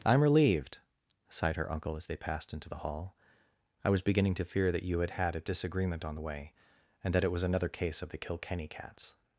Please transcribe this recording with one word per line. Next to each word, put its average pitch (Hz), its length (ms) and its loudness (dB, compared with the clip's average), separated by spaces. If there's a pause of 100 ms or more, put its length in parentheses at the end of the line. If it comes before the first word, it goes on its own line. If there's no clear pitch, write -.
'I'm 131 200 6
relieved!' 143 560 4 (500)
sighed 80 280 0
her 82 140 -2
uncle 80 240 -4
as 78 120 -8
they 82 80 -4
passed - 380 -6
into 76 160 -8
the 76 140 -10
hall. 80 340 -8 (680)
'I 95 60 2
was 98 120 4
beginning 98 340 2
to 90 100 -2
fear 92 260 2
that 87 120 -2
you 87 160 0
had 85 120 0
had 85 240 -2
a 80 60 -4
disagreement 90 640 -2
on 78 100 -6
the 78 80 -8
way, 73 320 -8 (480)
and 90 140 0
that 90 80 6
it 90 80 2
was 87 120 0
another 90 260 2
case - 340 -4
of 78 60 -10
the - 80 -10
Kilkenny 82 500 -6
cats. - 480 -14 (240)